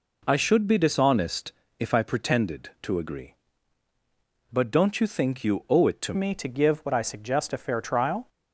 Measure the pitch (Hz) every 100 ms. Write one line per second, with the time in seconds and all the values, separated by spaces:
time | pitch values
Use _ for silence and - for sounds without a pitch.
0 | _ _ - 143 - 226 202 214 160 -
1 | 135 120 85 - - _ _ _ 113 120
2 | 110 123 - 123 98 69 - _ - 90
3 | 78 71 62 _ _ _ _ _ _ _
4 | _ _ _ _ _ 120 120 147 110 -
5 | 113 - 135 127 107 101 - 151 131 -
6 | - 95 98 95 135 127 151 151 143 127
7 | 110 107 110 135 - - - 117 - 123
8 | 135 202 - _ _